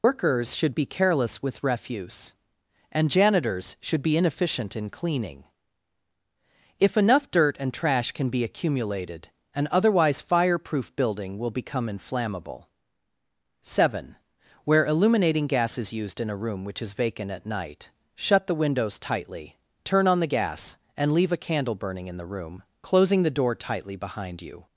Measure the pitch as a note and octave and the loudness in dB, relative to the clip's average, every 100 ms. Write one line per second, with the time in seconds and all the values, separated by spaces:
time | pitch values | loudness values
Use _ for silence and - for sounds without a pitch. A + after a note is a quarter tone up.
0 | A#3+ C4+ E3 B2+ A#2 - D#3 B2+ C#3+ - | 2 2 2 2 -2 -2 0 0 -4 0
1 | F#3 D#3 A#2+ - C3+ - C#3 B2+ - A2+ | 2 4 0 -2 -6 -2 -2 -2 -4 -8
2 | F2+ - - _ _ _ _ _ _ D#3 | -8 -14 -18 _ _ _ _ _ _ 0
3 | D#3 F3+ G#3 G3+ B2 F#2 - - - D#3 | 2 4 6 4 0 -4 -8 -12 -4 -2
4 | D#3 D#3 F3 - E3+ - G#2 A2+ G#2 - | 2 2 2 0 -4 -2 -6 -6 -8 -6
5 | F3 C#3+ G2 C#2 D2 _ _ _ _ _ | -4 -2 -4 -10 -20 _ _ _ _ _
6 | _ _ _ _ _ _ _ _ G3 A3 | _ _ _ _ _ _ _ _ 2 4
7 | G3+ C#4 - F3+ D3+ - C3+ - D#3+ C3 | 4 4 4 2 2 2 -6 -2 0 2
8 | A#2 - C3 B2 A#2 - E3 C#3 G#2+ G2+ | 0 -2 -2 0 -2 -2 -2 0 -2 -4
9 | F2 E2 - _ _ C#3 D3 F#3 G#3+ F#3+ | -6 -10 -16 _ _ -6 0 4 4 4
10 | D#3 C#3 - F3 F3+ F3 - C#3+ A#2 - | 4 2 0 2 2 0 -2 -4 -4 -2
11 | B2 G2+ F#2+ G2 A#2 A2+ - C3+ A#2 G2+ | 0 0 -6 -6 -4 -4 -4 -4 -4 -6
12 | - C3 A2+ F#2+ D#2+ B1+ _ _ _ _ | -4 -4 -2 -4 -8 -12 _ _ _ _
13 | _ _ _ _ _ _ - - D#3+ G#2 | _ _ _ _ _ _ -6 2 2 0
14 | C2+ - _ _ _ _ - D#3 C#3 D#3 | -10 -20 _ _ _ _ 2 2 4 2
15 | G#3+ A3+ E3+ D#3 D3 B2+ A#2 - A2 A2 | 4 4 2 2 0 0 0 -2 -6 -4
16 | G#2 - A2 G2+ A2+ G2 G2 - G#2 - | -6 -4 -6 -4 -4 -4 -6 -8 -8 -2
17 | A#2+ - G2+ F2+ G#2+ G#2 D#2+ D2 - _ | -2 -2 -8 -6 -6 -6 -6 -12 -20 _
18 | _ - - G3 F#3+ D#3+ D3 B2+ A2 - | _ -10 2 2 2 0 2 0 -2 -6
19 | - A2+ - F2 D#2 _ _ _ - G3 | -4 -4 -4 -12 -14 _ _ _ 0 2
20 | F#3+ F3+ D#3+ B2+ F#2 D2+ - - _ - | 4 4 2 0 0 -4 -12 -16 _ -2
21 | D3 D#3 F#3 E3+ - D#3 B2 G2+ G2 F#2 | 2 2 2 -2 -2 -2 -2 -4 -6 -6
22 | F2+ F2 E2+ G2 E2 F#2 _ _ - F#3 | -8 -8 -8 -8 -8 -12 _ _ 2 4
23 | F#3 F#3+ E3+ C#3 B2 A#2 - G#2 G2 G2 | 4 4 2 2 0 -2 -4 -6 -6 -10
24 | F#2+ - F#2 F2 E2+ E2+ E2 | -8 -6 -8 -8 -12 -14 -20